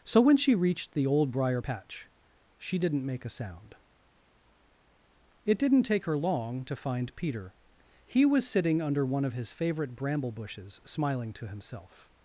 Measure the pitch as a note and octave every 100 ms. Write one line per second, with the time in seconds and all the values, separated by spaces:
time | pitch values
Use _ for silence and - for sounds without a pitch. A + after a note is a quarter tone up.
0 | - A3 B3 C#4+ C4+ G#3 F3+ F3+ - D3+
1 | C3+ D3 C#3+ B2 C3 B2 A#2+ G#2+ - -
2 | - _ _ _ _ _ - F#3 E3+ D3
3 | C3+ B2+ A#2+ - G#2 F2 G#2+ - _ _
4 | _ _ _ _ _ _ _ _ _ _
5 | _ _ _ _ G#3 G#3+ C#4 C4 - G#3
6 | - D3 E3+ D3 A2+ B2+ C3 C3+ C3+ B2
7 | B2 - E3 A2+ F#2 _ _ _ _ _
8 | _ B3+ C#4+ C#4 B3+ G3+ E3 D#3+ D3+ C#3+
9 | C3 C#3 C#3 A#2+ A#2 - E3 D#3 C#3 A#2
10 | C#3 D3 B2+ A2 G#2+ - F#2+ - - -
11 | C#3+ C3 A2+ - A2 G#2 - G#2+ E2+ -
12 | - _